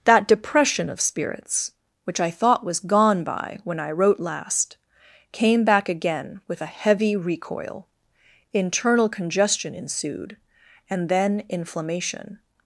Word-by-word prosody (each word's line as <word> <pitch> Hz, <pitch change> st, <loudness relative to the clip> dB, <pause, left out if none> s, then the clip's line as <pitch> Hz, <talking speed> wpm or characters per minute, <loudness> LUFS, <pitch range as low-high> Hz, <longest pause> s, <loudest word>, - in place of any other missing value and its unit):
That 225 Hz, -3 st, +7 dB
depression 280 Hz, +7 st, +3 dB
of -, -, -7 dB
spirits, -, -, -1 dB, 0.3 s
which -, -, -4 dB
I 170 Hz, -1 st, 0 dB
thought 230 Hz, +8 st, +3 dB
was 175 Hz, -2 st, -1 dB
gone 205 Hz, 0 st, +4 dB
by 200 Hz, -, -7 dB
when 175 Hz, -2 st, -6 dB
I 155 Hz, 0 st, -5 dB
wrote 195 Hz, +5 st, +3 dB
last, -, -, -2 dB, 0.5 s
came 230 Hz, 0 st, +3 dB
back 205 Hz, -2 st, +4 dB
again 175 Hz, +4 st, -4 dB
with 170 Hz, -1 st, -8 dB
a 155 Hz, -, -8 dB
heavy 210 Hz, 0 st, +2 dB
recoil; 175 Hz, -4 st, -6 dB, 0.6 s
internal 220 Hz, +4 st, +2 dB
congestion 200 Hz, +2 st, 0 dB
ensued, -, -, -7 dB, 0.5 s
and 180 Hz, -3 st, -3 dB
then 200 Hz, +3 st, +1 dB
inflammation. 170 Hz, +4 st, -6 dB
195 Hz, 130 wpm, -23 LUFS, 170-215 Hz, 0.6 s, That